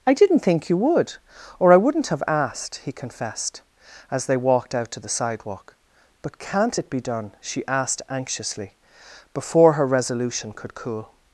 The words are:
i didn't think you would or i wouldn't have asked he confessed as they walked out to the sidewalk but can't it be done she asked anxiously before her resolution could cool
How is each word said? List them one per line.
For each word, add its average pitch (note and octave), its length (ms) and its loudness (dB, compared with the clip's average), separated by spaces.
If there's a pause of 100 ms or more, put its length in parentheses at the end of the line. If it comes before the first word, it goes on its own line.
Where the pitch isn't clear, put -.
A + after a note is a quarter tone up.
i C4+ 80 4
didn't F#4 240 6
think E3 280 2
you F3 100 2
would A3 400 2 (420)
or F3+ 120 8
i F3+ 60 10
wouldn't C#4+ 300 2
have C#3+ 200 -4
asked - 580 -4
he C#3+ 60 -6
confessed - 680 -10 (480)
as C3+ 160 -4
they C3+ 100 2
walked B2+ 380 0
out A#2+ 180 -4
to - 80 -12
the G#2+ 100 -14
sidewalk A2 680 -6 (480)
but - 160 -10
can't G#3+ 400 -2
it - 120 -6
be C3 120 -4
done A2+ 400 -6
she - 260 -8
asked C3+ 400 -4
anxiously B2 680 -8 (580)
before E3 400 6
her D3 120 2
resolution B2 680 -2
could - 200 -14
cool A2 400 -12 (200)